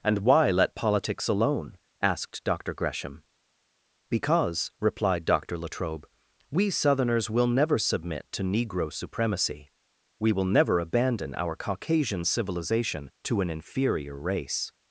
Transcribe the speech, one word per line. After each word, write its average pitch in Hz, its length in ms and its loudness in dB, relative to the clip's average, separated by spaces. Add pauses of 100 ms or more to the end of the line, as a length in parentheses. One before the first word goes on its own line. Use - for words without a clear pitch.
"And 107 160 4
why 123 320 6
let 90 240 2
politics 104 520 0
alone?" 107 500 0 (240)
asked - 420 -2
Doctor 87 300 -2
Gresham. 76 500 -4 (840)
"Because," 117 720 0
replied 95 460 0
Doctor 85 320 0
Latrobe, 80 500 -6 (420)
"we 196 200 2
Southerners 123 600 0
will 120 180 2
never 131 300 2
submit 85 540 -2
to - 120 -4
negro 92 480 0
supremacy. 98 760 -4 (500)
We 110 140 4
will 95 160 2
never 110 300 4
abandon 92 560 0
our 82 200 -2
Caucasian 107 680 -2
civilization 92 840 -2 (120)
to 104 180 0
an 87 80 0
inferior 80 680 -2
race." 80 540 -4 (180)